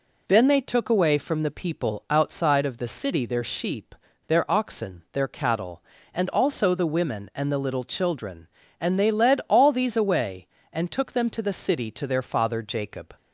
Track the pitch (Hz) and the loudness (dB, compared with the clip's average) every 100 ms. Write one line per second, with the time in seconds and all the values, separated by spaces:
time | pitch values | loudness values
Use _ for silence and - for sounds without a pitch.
0 | _ _ _ 196 262 277 - 247 233 220 | _ _ _ 6 6 4 2 -2 2 2
1 | 165 147 - 156 151 - 175 - 117 104 | 4 2 0 -2 -2 -4 -6 -2 -4 -4
2 | _ 151 151 - 165 143 139 120 120 - | _ 2 2 0 2 2 0 -4 -8 -4
3 | 277 175 117 120 117 - 220 123 _ - | -4 -2 0 -2 -2 -6 -6 -6 _ -20
4 | _ _ _ 165 - 190 214 - 101 87 | _ _ _ 0 2 -2 -2 -10 -10 -10
5 | _ 139 135 - 135 110 90 87 _ _ | _ -4 -4 -2 -2 -2 -4 -12 _ _
6 | _ - 185 190 269 - 185 180 170 160 | _ -4 -2 0 0 2 0 2 0 0
7 | 170 107 101 - 143 143 135 127 123 - | -2 -4 -8 -4 -2 -2 -2 -4 -6 -4
8 | 180 151 104 82 82 _ _ _ 175 185 | -2 -2 -8 -10 -18 _ _ _ -2 0
9 | 214 214 240 269 - 226 285 254 254 220 | 0 2 2 2 4 6 6 4 -2 0
10 | 202 165 107 92 _ _ _ 160 175 - | 2 0 0 -6 _ _ _ -4 -4 -2
11 | 269 247 233 - 196 190 - 156 110 - | -2 -2 -2 -2 -4 -4 -2 -2 -2 -6
12 | 131 127 - 127 113 113 107 113 104 90 | -2 -2 0 0 0 -2 -4 -6 -6 -10
13 | 82 - _ | -14 -20 _